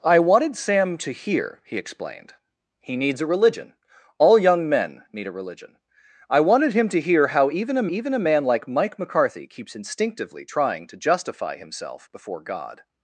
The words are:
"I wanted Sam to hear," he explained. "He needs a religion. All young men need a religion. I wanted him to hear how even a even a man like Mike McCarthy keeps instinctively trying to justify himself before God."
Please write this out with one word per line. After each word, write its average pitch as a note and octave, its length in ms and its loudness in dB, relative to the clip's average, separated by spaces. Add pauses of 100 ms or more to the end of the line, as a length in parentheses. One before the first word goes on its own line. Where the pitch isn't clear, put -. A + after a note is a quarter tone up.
"I E3+ 140 6
wanted G#3+ 400 4
Sam F#3+ 400 0
to D3 160 -8
hear," - 540 -4
he A#2 100 -10
explained. - 600 -12 (440)
"He B2+ 160 -10
needs C3+ 240 -2
a D#3+ 60 -2
religion. F3+ 480 0 (440)
All G#3+ 220 8
young F3 300 4
men F2 420 -2
need G#2 160 -8
a F#2 40 -8
religion. F#2 440 -14 (540)
I C#3 100 4
wanted A#3+ 320 4
him A3 180 2
to E3+ 120 0
hear D#3 260 4
how C#3+ 240 2
even A3+ 240 -4
a A3 140 -2
even A#3 240 -4
a A3+ 140 -2
man D3+ 180 2
like B2 240 0
Mike D#3 320 -4
McCarthy C#3+ 480 -2
keeps - 300 -16
instinctively G#2+ 680 -8
trying G2+ 440 -4
to G#2+ 80 -20
justify A#2+ 580 -2
himself D#2 560 -16
before F#2 300 -12
God." D#2 420 -12 (200)